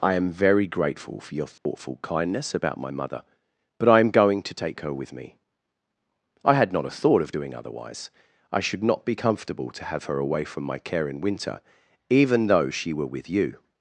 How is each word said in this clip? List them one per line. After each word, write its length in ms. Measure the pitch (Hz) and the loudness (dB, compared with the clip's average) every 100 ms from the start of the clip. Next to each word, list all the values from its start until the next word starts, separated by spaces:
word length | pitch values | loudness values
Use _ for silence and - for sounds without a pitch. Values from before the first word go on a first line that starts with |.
"I 140 | 92 | 2
am 160 | 92 92 | 2 0
very 340 | 85 98 101 | 2 4 4
grateful 540 | 98 90 76 - - 52 | 2 0 -2 -2 -12 -14
for 160 | - | -8
your 120 | 73 69 | -6 -6
thoughtful 520 | _ - - - 65 | _ -6 -6 -10 -12
kindness 540 | - 80 87 110 147 | -4 -2 -2 -2 -4
about 240 | 87 80 - | -2 -2 -4
my 120 | 67 | -8
mother, 320 | 69 69 65 _ _ _ _ _ _ | -6 -8 -8 _ _ _ _ _ _
but 100 | 113 | 8
I 120 | 113 | 8
am 120 | 113 | 8
going 300 | 110 101 101 | 6 4 2
to 100 | - | -6
take 260 | - 85 - | -6 -8 -6
her 140 | 76 | -6
with 180 | 69 65 | -6 -8
me; 240 | 64 65 _ _ _ _ _ _ _ _ _ _ _ | -12 -16 _ _ _ _ _ _ _ _ _ _ _
I 120 | - | 2
had 180 | 139 104 | 4 2
not 140 | 90 67 | 0 -4
a 120 | - | 0
thought 220 | 156 110 | 4 4
of 140 | 76 | 2
doing 200 | 78 69 | -4 -6
otherwise. 600 | 62 58 57 58 - - _ _ _ _ | -10 -12 -12 -12 -14 -16 _ _ _ _
I 80 | 101 | -4
should 240 | - 95 | -2 0
not 200 | 110 - | 0 0
be 120 | - | -2
comfortable 560 | 117 117 107 - 76 64 | -2 0 -2 -6 -8 -8
to 140 | - | -10
have 200 | - 78 | -8 -8
her 140 | - 69 | -4 -2
away 260 | 69 73 | -2 -2
from 200 | 76 - | -4 -8
my 120 | 71 67 | -8 -8
care 320 | - 87 73 | -4 -4 -2
in 140 | 69 | -4
winter, 400 | 95 92 - - _ _ _ _ _ | -4 -4 -8 -10 _ _ _ _ _
even 360 | 131 135 120 107 | 4 6 4 6
though 220 | 92 67 | 4 4
she 240 | - 82 | -4 -6
were 140 | 76 67 | -4 -4
with 200 | 65 71 | -6 -2
you. 340 | 98 76 - _ _ | 0 0 -4 _ _